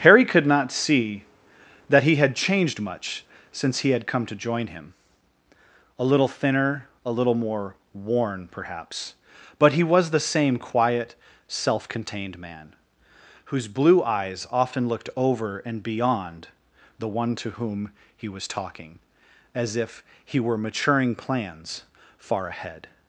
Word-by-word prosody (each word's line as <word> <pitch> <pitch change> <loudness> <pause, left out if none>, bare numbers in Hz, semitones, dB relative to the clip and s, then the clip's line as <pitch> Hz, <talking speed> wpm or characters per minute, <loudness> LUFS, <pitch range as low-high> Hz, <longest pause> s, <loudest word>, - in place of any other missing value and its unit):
Harry 245 +4 +12
could 170 -10 +4
not 145 -3 +4
see 110 -9 +1 0.6
that 140 - +8
he 160 +3 +5
had 140 -3 +4
changed 185 - +2
much 105 0 -7 0.3
since 130 -3 -1
he 135 - +2
had 120 -3 -1
come 125 -3 -1
to 110 - -10
join 115 +2 -4
him. 85 -5 -15 1.1
A - - -1
little 135 +1 +5
thinner, 135 +1 0 0.2
a 120 - -2
little 120 0 +2
more 110 -4 -4 0.2
worn, 100 -3 -2
perhaps, - - -9 0.5
but 150 -1 +8
he 170 +4 +3
was 175 +1 +4
the 155 -1 +3
same 145 -4 +2
quiet, 120 -1 0 0.3
self - - -1
contained 100 -5 -8
man, 80 -3 -15 0.8
whose 130 -5 -4
blue 160 - +6
eyes 95 - -3
often 125 0 0
looked 115 -2 -5
over 115 -6 -1
and 115 -3 -8
beyond 110 -7 -2 0.5
the 110 - -6
one 115 +2 -2
to 115 - -6
whom 105 -2 -6 0.3
he 115 -1 -10
was 95 -1 -8
talking, 80 +1 -10 0.5
as 120 -2 -3
if 115 -1 -4 0.2
he 140 - -1
were 115 -1 0
maturing 120 +3 +1
plans 95 -12 -6 0.3
far - - -4
ahead. - - -12
120 Hz, 145 wpm, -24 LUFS, 105-135 Hz, 1.1 s, Harry